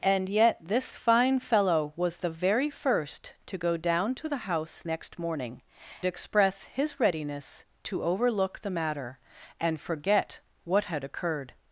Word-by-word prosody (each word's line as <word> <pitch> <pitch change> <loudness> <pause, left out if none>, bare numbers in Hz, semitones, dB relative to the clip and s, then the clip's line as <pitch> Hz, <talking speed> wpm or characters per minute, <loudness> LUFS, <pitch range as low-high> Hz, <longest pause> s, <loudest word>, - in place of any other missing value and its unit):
And 195 -1 +3
yet 220 +3 +5
this 215 +10 -1
fine 245 +3 +5
fellow 185 -11 +2
was 175 0 -1
the 175 - -2
very 200 - +2
first 240 - -2
to 190 - -6
go 170 -1 0
down 170 +8 +1
to 315 +4 -6
the 265 -9 -4
house 160 -2 -2
next 160 +1 -5
morning 145 -8 -4 0.4
express 195 +2 +2
his 285 +1 -3
readiness 150 - -1 0.2
to - - -3
overlook 190 +2 +1
the 200 -3 -4
matter, 145 -6 -3 0.4
and 165 -2 0
forget 175 +7 0 0.2
what 200 +4 +2
had 150 -6 -4
occurred! 145 -2 -4
180 Hz, 150 wpm, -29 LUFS, 160-210 Hz, 0.4 s, yet